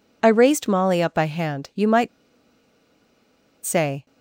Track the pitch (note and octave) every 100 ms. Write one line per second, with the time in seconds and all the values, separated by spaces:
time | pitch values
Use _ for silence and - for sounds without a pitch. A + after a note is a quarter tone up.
0 | _ _ A3+ A3 B3+ D4+ - F#3 F#3+ F3
1 | E3 - D#3 D#3+ D#3+ C#3 C#3+ - G#3+ A3+
2 | A#3+ _ _ _ _ _ _ _ _ _
3 | _ _ _ _ _ _ - F3+ D3 C#3
4 | _ _